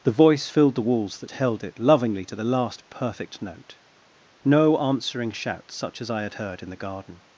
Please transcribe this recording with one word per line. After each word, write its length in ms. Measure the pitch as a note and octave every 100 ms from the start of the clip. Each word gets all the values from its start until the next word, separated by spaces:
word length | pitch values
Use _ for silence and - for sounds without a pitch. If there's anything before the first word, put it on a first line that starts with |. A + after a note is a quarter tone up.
The 80 | C3+
voice 380 | A2 D#3+ D3 -
filled 300 | D#3 D3 B2+
the 60 |
walls 360 | A2+ A#2+ G2 -
that 140 | G#2+
held 320 | - C3 G#2+
it 160 | G2 -
lovingly 440 | A#2+ D3+ A#2 G2 F#2
to 100 | G#2
the 80 |
last 440 | A2+ B2+ A#2 - _
perfect 540 | - B2 G2+ F2+ -
note, 360 | G2 E2 - - _ _ _ _ _ _
no 340 | C#3 D3 D#3 D3+
answering 540 | C#3 C3 - B2 A#2
shout 400 | - B2 F#2+ -
such 280 | - - -
as 80 | A#2
I 140 | A2
had 120 | G#2
heard 280 | - G#2 F#2
in 80 | F2+
the 60 | F#2+
garden. 460 | G2 F#2+ F#2+ F2 _